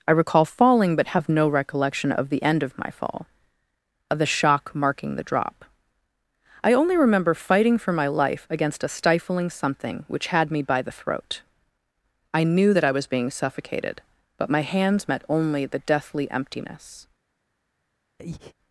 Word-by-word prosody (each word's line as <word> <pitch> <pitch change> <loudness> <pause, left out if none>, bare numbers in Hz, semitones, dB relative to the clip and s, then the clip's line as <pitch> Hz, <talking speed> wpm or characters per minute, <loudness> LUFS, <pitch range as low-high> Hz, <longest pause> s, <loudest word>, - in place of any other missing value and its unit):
I - - +5
recall 160 -1 +4
falling 230 -4 +4
but - - +1
have 180 -4 -1
no 155 -1 +4
recollection 140 -1 -1
of 135 +1 -2
the 140 - -2
end 155 +1 +2
of 135 -1 -7
my - - -7
fall - - -9 0.8
of 150 - -1
the 155 - +3
shock 145 0 +2
marking 140 - -2
the - - -6
drop. - - -4 1.0
I 220 - +6
only 330 +8 +4
remember 200 - +4
fighting 215 +8 +3
for 190 -4 -3
my 150 -4 0
life 140 -1 -1
against 160 -2 -3
a - - -2
stifling 175 +1 0
something 140 -4 -6
which - - -4
had 160 -3 +1
me 150 -2 -1
by 135 -2 0
the - - -10
throat. - - -7 0.9
I 160 +1 +2
knew 185 +5 +4
that 175 -5 +3
I 140 - +4
was 140 +1 -2
being 125 -2 -2
suffocated, 135 -1 -6 0.4
but - - -3
my 150 - +2
hands 190 +5 0
met 135 -2 -2
only 150 -3 0
the - - -6
deathly 150 -2 -2
emptiness. 130 +2 -9
155 Hz, 165 wpm, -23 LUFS, 140-180 Hz, 1.0 s, I